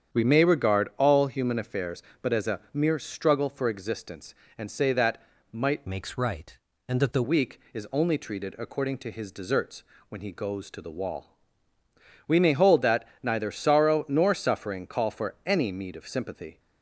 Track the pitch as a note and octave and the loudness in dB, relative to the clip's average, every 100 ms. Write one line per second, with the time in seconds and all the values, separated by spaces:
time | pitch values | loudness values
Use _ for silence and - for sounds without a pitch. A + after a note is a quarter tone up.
0 | _ A#2+ A2+ D3+ E3+ D#3+ A#2+ G#2 G2+ - | _ 0 4 6 6 4 4 2 0 2
1 | C#3 C#3+ C#3 C3+ B2 A#2 G#2 G2+ F2 E2+ | 4 4 2 -2 -2 -2 -4 -6 -6 -8
2 | - _ - A2+ G#2+ G2 _ C#3+ D#3 D#3 | -14 _ -2 -2 -2 -6 _ -2 0 -2
3 | - - E3 C#3+ C#3 - B2 G2 F#2+ A2 | -6 -2 2 2 0 -2 -2 -2 -4 -6
4 | - D#2+ - _ _ - G#2+ - C#3 B2 | -6 -16 -16 _ _ -12 -10 -2 0 2
5 | A2+ - _ _ _ A2+ C3+ D3 - F#2+ | 2 0 _ _ _ -4 -2 -2 -6 -8
6 | - - B2 E2 - - _ _ - B2+ | -8 -4 -4 -4 -12 -20 _ _ -4 0
7 | C3+ C#3 A#2 D#3+ B2+ - _ A2+ G#2 C#3 | 2 0 0 0 0 -6 _ -12 -4 -2
8 | E3+ D3+ - G2+ F#2+ - A#2 - C3+ C3+ | 0 0 -4 -6 -6 -8 -8 -4 -4 -4
9 | A#2+ G#2+ G2+ G2 F#2 B2+ - - _ - | -8 -8 -10 -10 -2 -2 -2 -14 _ -20
10 | _ G#2 G2+ F2 G#2 G2+ F#2+ - E2 D#2+ | _ -10 -10 -8 -6 -6 -8 -12 -12 -6
11 | F#2 D2+ - _ _ _ _ _ _ _ | -6 -6 -12 _ _ _ _ _ _ _
12 | - - - E3 F3+ C#3 G3 D#3 A#2+ A2+ | -20 -20 0 4 4 6 6 6 4 0
13 | - _ B2+ A2+ G#2 - D3+ D3 D#3 D#3 | -2 _ -2 0 -2 0 4 4 4 2
14 | C#3+ C#3+ F#3+ F#3+ - G#2 G#2 F#2+ F2+ - | 2 2 2 2 0 -2 -4 -8 -6 -2
15 | A2 - G#2 - - F#3+ A2+ F#2 F#2 D#2+ | -2 -2 -8 -6 -2 0 0 -4 -8 -10
16 | - C3 A#2 - D#2+ E2 _ _ | -6 -6 -6 -10 -14 -16 _ _